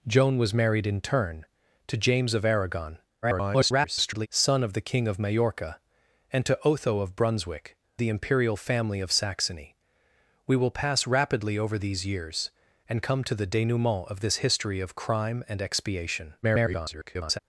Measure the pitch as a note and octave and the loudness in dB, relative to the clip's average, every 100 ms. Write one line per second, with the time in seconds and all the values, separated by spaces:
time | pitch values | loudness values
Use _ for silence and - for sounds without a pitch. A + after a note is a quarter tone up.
0 | - C3 C3+ C3 A2 A#2 A2+ G#2+ G#2 G2+ | 6 6 6 4 2 4 4 2 0 -2
1 | - C#3 F2+ D#2+ - _ _ _ - A#2 | 0 0 0 -6 -14 _ _ _ -6 0
2 | B2 B2+ B2 A2 A2 G#2+ F#2+ F2 D#2+ E2 | 2 2 2 2 2 2 0 -4 -8 -12
3 | _ _ A#2 F#2+ G2 C3 C3 C3+ C#3+ - | _ _ -2 0 2 2 4 2 2 -2
4 | - A2 G#2+ - - C3+ A#2 G2+ - C3 | -4 -4 -4 0 2 2 2 -4 -2 0
5 | A2+ F#2+ G#2 A2 A#2 - D#2+ D2 _ _ | 0 0 0 2 0 -2 -10 -10 _ _
6 | _ _ _ C3 - - D3+ D3+ - G#2 | _ _ _ -2 0 2 2 2 0 0
7 | G2 F#2 A2+ A2 F2 D2+ - _ _ - | -2 0 0 0 -4 -10 -12 _ _ -4
8 | A#2 G#2+ - C3+ A#2 G#2 - B2 A2 G2 | -2 -2 2 2 2 0 -2 -2 0 -2
9 | F#2 - G#2 F#2 - E2 D2 _ _ _ | 0 0 0 -4 -6 -6 -14 _ _ _
10 | _ _ _ _ - C3 B2 - C#3+ C3+ | _ _ _ _ 0 2 2 0 -2 0
11 | B2 C3 C#3+ B2 G#2 G#2 A2 G#2+ G2+ G2 | 2 2 4 0 0 0 0 0 -2 -2
12 | F#2+ G2 D#2+ - - _ _ _ - A#2 | -2 -4 -4 -8 -8 _ _ _ -6 -4
13 | - C3+ B2+ G#2+ G2 A2 A2+ A#2+ A#2+ G2 | 0 -2 -2 -2 0 2 2 2 2 0
14 | F2+ G2 G#2+ - C3 - G#2+ F#2+ F#2 - | -4 -6 -2 0 0 0 -2 -4 -4 -6
15 | - A2 G#2+ A#2+ - G2+ F#2+ - - F#2 | -2 0 0 -6 -6 -6 -4 -4 -4 -4
16 | E2+ - D#2+ - A2+ A2 A2+ F#2 D#2+ D#2 | -4 -6 -10 -2 2 4 2 0 -6 -10
17 | - F#2 D#2+ - | -10 -8 -4 -6